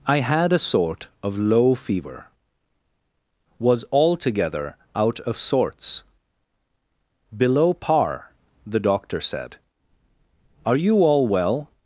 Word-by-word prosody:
'I 140 +1 +4
had 155 +7 +1
a 175 - +4
sort 80 - 0
of 100 0 -5
low 115 +5 +4
fever 115 -8 -7 1.3
was 120 -1 +2
altogether 125 - 0 0.2
out 110 +2 0
of - - -5
sorts - - -1 1.3
"below 130 +8 +4
par," 155 -3 -1 0.3
the 110 +1 -2
doctor 100 -2 -1
said. - - -5 1.1
Are 115 +3 +3
you 195 +7 +3
all 145 -5 +4
well? 100 - -1
125 Hz, 105 wpm, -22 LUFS, 105-150 Hz, 1.3 s, I